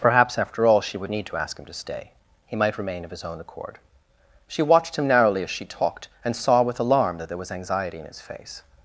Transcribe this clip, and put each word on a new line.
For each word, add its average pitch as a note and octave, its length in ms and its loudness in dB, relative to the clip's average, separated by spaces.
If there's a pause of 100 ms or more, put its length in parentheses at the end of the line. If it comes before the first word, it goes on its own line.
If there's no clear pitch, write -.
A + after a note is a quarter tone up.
Perhaps B2 380 4
after A2+ 260 -2
all G#2+ 160 6
she - 160 -10
would G2 140 -6
need G#2+ 160 -4
to - 120 -10
ask D#2+ 220 -6
him D2+ 60 -16
to E2+ 80 -18
stay; - 380 -12 (340)
he - 100 -12
might G#2+ 220 0
remain F#2 260 -6
of E2 60 -12
his F2 160 -12
own E2 160 -10
accord. - 380 -14 (680)
She - 140 -6
watched E3 360 4
him D3 100 0
narrowly A2+ 360 6
as E2+ 60 -8
she - 160 -8
talked, - 420 -4 (160)
and A#2+ 140 -2
saw B2 240 4
with A#2+ 180 -2
alarm A#2+ 380 2
that E2 120 -10
there F2 100 -6
was F#2 120 -10
anxiety F#2 480 -4
in D2+ 60 -12
his - 160 -16
face. - 400 -16 (240)